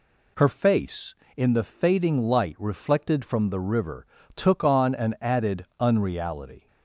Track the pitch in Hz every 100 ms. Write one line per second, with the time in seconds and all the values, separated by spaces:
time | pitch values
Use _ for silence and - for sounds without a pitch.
0 | _ _ _ - 139 - 190 165 69 -
1 | - - _ - 123 117 107 _ 175 190
2 | 175 143 113 123 90 - 104 98 - 147
3 | - 151 - 113 104 92 92 117 82 65
4 | - _ _ - 185 190 151 135 127 131
5 | 113 110 117 123 110 92 - _ 120 113
6 | 98 85 85 73 69 - _ _